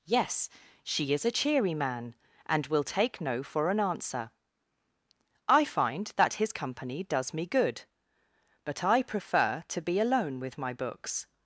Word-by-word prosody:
"Yes; - - +1 0.3
she 145 -2 0
is 145 - 0
a 235 - +4
cheery 265 - +2
man, 125 -5 -3 0.3
and 155 -3 +1
will 150 0 +2
take 215 - 0
no 130 -1 -2
for 155 +3 -1
an 200 +3 +2
answer. 130 - -2 1.2
I 295 +1 +8
find 210 -7 -1
that - - +5
his 215 0 0
company 130 - -6
does 130 -9 -2
me 160 +2 -3
good, 255 +9 +1 0.8
but - - -5
I 245 +3 +5
prefer 205 -7 +1
to 175 - -4
be 175 +4 0
alone 220 - +1
with 130 -1 -8
my 130 -3 -4
books." 125 - -5
160 Hz, 155 wpm, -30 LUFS, 130-215 Hz, 1.2 s, I